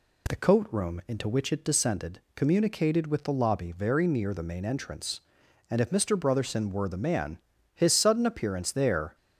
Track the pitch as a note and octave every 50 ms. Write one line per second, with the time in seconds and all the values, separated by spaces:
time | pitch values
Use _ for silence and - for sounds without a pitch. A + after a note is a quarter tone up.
0 | _ _ _ _ _ - - - - - F#3+ A3+ G#3 - - G#2 F#2 E2+ E2+ F2
1 | - - A#2 G#2 - A2 A2 C3+ C3+ - D#3 C#3+ - - D3 - - B2+ G#2 F2
2 | - - F#2 - _ _ _ - C#3+ C#3 F3 G3+ A3 G#3 - - E3 D#3 D#3+ E3+
3 | D#3 D3+ D3+ C#3+ - - C#3+ C3 A#2+ A2 G#2 F#2+ F2+ E2+ E2+ F2 G2+ A2 C3 D3+
4 | F3 F3+ D3+ A#2+ G2+ G2 G2+ E2+ E2 E2+ F2 F2+ F#2+ A2 C3 C#3 - - D#2 -
5 | - - - - _ _ _ _ _ _ _ _ _ _ A#2+ A#2+ A#2+ - F3+ G3+
6 | - - G#3+ F#3 D3+ C#3 C3 C3+ B2+ - - A2+ G#2+ G2+ F#2 G2+ G2+ F#2+ F#2 F2+
7 | A2+ D#3+ F3 A2+ D2 D2 D#2 - _ _ _ _ _ _ _ - E3+ E3+ - -
8 | - G#3+ A3 A#3 A#3+ A#3 A#3 - - G#2 F#2+ F2+ F2+ - - C3+ C#3 B2 F#2 D#2
9 | D2+ E2 - _ _ _ _